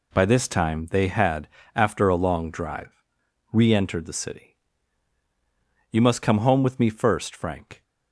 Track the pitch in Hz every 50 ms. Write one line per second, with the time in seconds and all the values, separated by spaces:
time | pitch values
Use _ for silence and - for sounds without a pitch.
0 | _ _ _ 95 95 98 120 127 - - - 95 82 80 78 80 80 82 - 98
1 | 98 95 92 113 101 87 78 78 78 _ _ - - _ _ - 107 104 - -
2 | 104 95 90 87 92 92 87 85 82 80 82 - 85 78 71 - - - _ _
3 | _ _ _ _ _ _ _ _ _ _ - 113 117 113 110 101 98 90 - 85
4 | 82 90 - - - - - - _ _ _ _ _ _ _ _ _ _ _ _
5 | _ _ _ _ _ _ _ _ _ _ _ _ _ _ _ _ _ _ - 110
6 | 117 123 117 - - - 110 104 110 135 131 135 135 127 127 - 120 110 107 -
7 | - 117 92 76 - - - - - 85 73 71 - _ - _ _ _ _ _
8 | _ _